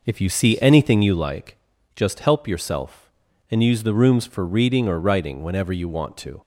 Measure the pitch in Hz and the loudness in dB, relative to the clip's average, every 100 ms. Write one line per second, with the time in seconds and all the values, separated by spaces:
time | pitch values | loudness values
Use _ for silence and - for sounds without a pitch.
0 | - - 95 - 120 110 135 151 135 107 | -6 -4 -4 0 0 4 6 6 6 2
1 | 101 87 73 71 - _ _ _ _ - | 2 0 -4 -8 -14 _ _ _ _ -4
2 | 98 - - 151 - 85 - 71 67 - | -4 -2 0 0 -2 -8 -6 -8 -8 -16
3 | _ _ _ _ _ 113 117 117 110 107 | _ _ _ _ _ 0 2 0 0 4
4 | 127 123 - - 87 107 123 127 110 82 | 4 4 -2 -8 -2 0 2 0 -2 -2
5 | 95 98 76 67 80 95 90 92 87 80 | 0 0 -2 -10 -6 -4 -4 -6 -6 -6
6 | 73 - 65 - | -8 -10 -16 -16